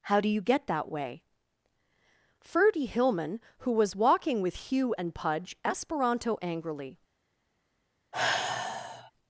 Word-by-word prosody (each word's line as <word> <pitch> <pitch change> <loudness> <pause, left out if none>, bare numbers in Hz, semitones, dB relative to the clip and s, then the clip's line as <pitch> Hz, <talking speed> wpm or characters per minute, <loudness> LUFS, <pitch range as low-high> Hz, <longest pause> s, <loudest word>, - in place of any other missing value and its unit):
"How 205 0 +4
do 205 - 0
you 215 0 +1
get 265 +8 +2
that - - -2
way?" - - -7 1.2
Ferdy 340 - +3
Hillman, 220 -7 0 0.2
who 250 - -2
was 215 -4 +3
walking 250 - +4
with 180 +7 -4
Hugh 265 -3 +1
and 175 -2 -5
Pudge, 160 +3 -3
esperanto 240 -7 -1
angrily. 160 -6 -6
215 Hz, 110 wpm, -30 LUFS, 180-260 Hz, 1.2 s, How